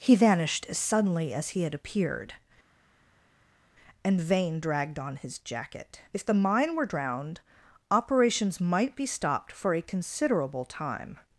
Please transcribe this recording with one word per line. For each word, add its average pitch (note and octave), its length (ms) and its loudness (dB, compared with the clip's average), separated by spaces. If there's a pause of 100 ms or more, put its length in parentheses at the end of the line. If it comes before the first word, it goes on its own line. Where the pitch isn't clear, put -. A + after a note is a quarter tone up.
He B3+ 140 8
vanished F#3 520 2
as F3+ 120 -6
suddenly F3+ 520 0
as C3+ 180 -6
he F#3+ 120 -4
had D3+ 140 -2
appeared, C#3 580 -4 (1700)
and F#3+ 160 4
Vane E3 380 0
dragged D3+ 400 -2
on C#3 180 -8
his B2 220 -12
jacket. - 640 -12 (100)
If - 140 -6
the G#3+ 100 2
mine G#3+ 400 2
were D4+ 120 -2
drowned, C#3+ 540 -6 (480)
operations A#3 680 4
might F3+ 380 2
be C#4 100 -4
stopped - 460 -2
for F#3 220 0
a E3+ 80 0
considerable E3 840 -2
time. - 560 -8 (180)